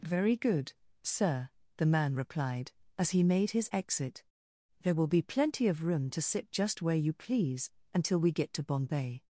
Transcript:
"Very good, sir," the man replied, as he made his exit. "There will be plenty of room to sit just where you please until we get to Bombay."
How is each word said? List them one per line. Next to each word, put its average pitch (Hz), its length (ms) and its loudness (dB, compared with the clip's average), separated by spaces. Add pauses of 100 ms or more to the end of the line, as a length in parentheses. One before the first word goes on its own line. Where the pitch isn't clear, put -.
"Very 185 340 2
good, 190 380 0 (300)
sir," 135 480 0 (260)
the 160 80 0
man 156 300 2
replied, 127 560 -4 (260)
as 180 140 0
he 185 120 4
made 180 280 4
his 226 180 -2
exit. - 540 -6 (560)
"There 180 140 0
will 160 140 2
be 170 140 4
plenty 277 460 0
of 160 160 0
room 151 280 0
to 160 100 -4
sit - 300 -4
just 202 300 -2
where 165 140 2
you 156 160 2
please 151 580 -2 (240)
until 175 240 0
we 170 140 4
get 151 220 -4
to 147 100 -6
Bombay." 135 600 -4 (140)